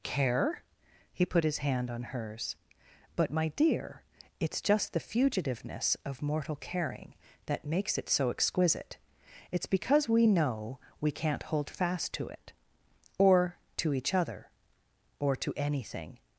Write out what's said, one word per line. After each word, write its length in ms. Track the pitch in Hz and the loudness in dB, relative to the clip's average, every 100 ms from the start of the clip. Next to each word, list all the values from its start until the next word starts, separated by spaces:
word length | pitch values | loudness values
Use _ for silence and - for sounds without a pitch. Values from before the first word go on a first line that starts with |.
"Care?" 600 | - 139 131 123 233 339 _ _ _ _ _ | -4 0 2 2 0 -2 _ _ _ _ _
He 120 | - | -2
put 180 | 180 175 | 2 4
his 160 | 156 - | 2 0
hand 320 | 143 127 123 | 0 0 -2
on 120 | 120 | -6
hers. 520 | 120 127 110 110 - - _ _ - - _ - | -6 -6 -6 -8 -10 -10 _ _ -20 -20 _ -2
"But, 160 | 165 | 0
my 160 | 160 160 | 0 -2
dear, 540 | - 320 156 - - _ _ - _ | 2 4 4 -2 -14 _ _ -20 _
it's 220 | 160 - | -4 -2
just 320 | - 208 - | 2 2 2
the 80 | 160 | -4
fugitiveness 960 | - 233 269 - 139 120 - 92 - - | -2 0 2 2 -2 -4 -6 -6 -4 -4
of 180 | 139 135 | -4 -4
mortal 320 | 147 151 139 | -2 -2 -4
caring 600 | 147 - 180 151 - - - - - - | -8 -6 -4 -4 -6 -14 -18 -20 -16 -6
that 180 | 147 | -4
makes 340 | 147 165 202 - | 0 -2 0 -4
it 100 | - | -2
so 220 | - 127 | 0 0
exquisite! 680 | - - - 180 - - - _ _ - - - | 0 0 2 2 2 -6 -16 _ _ -20 -20 -6
It's 160 | 180 - | -6 0
because 420 | 190 - 294 277 | -2 4 2 4
we 180 | 226 | 4
know 540 | 226 185 143 110 110 135 - _ | 6 4 2 0 -6 -10 -16 _
we 100 | 151 | -2
can't 340 | - 156 143 | 0 -2 -2
hold 260 | - 151 147 | -2 -2 -2
fast 420 | - 175 180 - | -4 -2 -2 -6
to 140 | - 139 | -6 -8
it, 240 | - - _ _ _ _ _ _ - | -8 -18 _ _ _ _ _ _ 4
or 400 | 196 185 180 - _ - | 6 6 4 -4 _ -4
to 180 | 156 | -2
each 180 | 135 - | 0 0
other, 360 | 190 147 95 - _ _ _ _ _ _ _ | 0 -2 -6 -16 _ _ _ _ _ _ _
or 180 | 143 131 | -2 0
to 160 | - | -2
anything...." 640 | - 143 143 - 95 80 - _ | -2 -2 -2 -4 -8 -10 -14 _